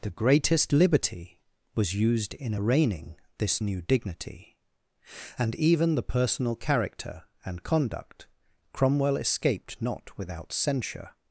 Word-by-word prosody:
The 105 Hz, -, -5 dB
greatest 145 Hz, +8 st, +3 dB
liberty 145 Hz, -, +2 dB, 0.3 s
was 100 Hz, -5 st, 0 dB
used 110 Hz, 0 st, +1 dB
in 115 Hz, -6 st, -5 dB
arraigning 105 Hz, -, 0 dB, 0.2 s
this 105 Hz, 0 st, +1 dB
new 100 Hz, -4 st, -3 dB
dignity; 100 Hz, -2 st, -4 dB, 0.8 s
and 115 Hz, -2 st, -1 dB
even 165 Hz, 0 st, +3 dB
the -, -, 0 dB
personal 125 Hz, -1 st, 0 dB
character -, -, -3 dB, 0.2 s
and 90 Hz, -2 st, -9 dB
conduct 150 Hz, -8 st, -3 dB, 0.5 s
Cromwell 140 Hz, +1 st, +2 dB
escaped -, -, -1 dB
not -, -, -6 dB
without 90 Hz, -4 st, -9 dB
censure. 135 Hz, -5 st, -2 dB
115 Hz, 115 wpm, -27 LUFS, 100-140 Hz, 0.8 s, greatest